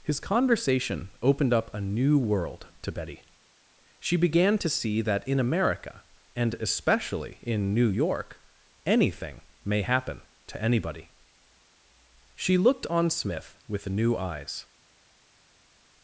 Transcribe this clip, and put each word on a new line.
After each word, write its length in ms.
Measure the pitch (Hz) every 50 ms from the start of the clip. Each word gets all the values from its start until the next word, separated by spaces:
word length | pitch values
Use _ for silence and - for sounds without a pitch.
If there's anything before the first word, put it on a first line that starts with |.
| -
His 160 | - 147 -
conversation 920 | - - 196 233 269 254 240 - - 139 131 131 - - 95 78 - 95 - -
opened 320 | - 131 139 - 143 123 120
up 200 | 113 - - -
a 80 | 104
new 360 | 98 98 101 113 131 143 151
world 500 | 143 127 107 104 98 85 71 62 - - - - -
to 100 | - 101
Betty. 300 | 82 85 80 82 76 - - _ _ _ _ _ _ _ _ _ _ _ _ _ _ _
She 180 | - - 175
began 400 | 165 170 165 147 170 180 196 220
to 120 | 202 - 165
see 320 | - - - 107 104 110
that 260 | 107 107 101 101 -
in 120 | 131 135 135
America, 640 | 127 120 151 185 185 117 87 - - - - - - _ - - _ _ _
and 200 | 120 120 117 -
especially 840 | - 110 - - - - - 196 233 - - 104 82 71 55 - - -
in 300 | 120 113 107 101 98 101
New 120 | 117 123
York, 520 | 110 95 107 147 185 156 78 - - - - - - _ _ _ _ _ _ _
anything 600 | - 214 247 185 101 80 - - 76 67 57 - - - _ -
may 200 | 101 104 104
happen 400 | 95 - 123 131 - - 69 60 - _ _ _ _
to 160 | - - -
anybody. 500 | 113 117 120 113 82 82 78 80 - - _ _ - _ _ _ _ _ _ _ _ _ _ _ _ _ _ _ _ _ _ - _ _ _
She 220 | - - - 185
looked 300 | 180 185 240 269 - -
on 240 | - 170 170 170 165
Smith 480 | - - - 101 85 76 - - - _ _ -
with 220 | 104 98 - 98
new 260 | 95 104 113 117 117
eyes. 500 | - 92 90 80 73 71 - - - - _ _ _ _ _ _ _ _ _ _ _ _ _ _ _ _ _ _ _ _ _ _ _ _ _ _ _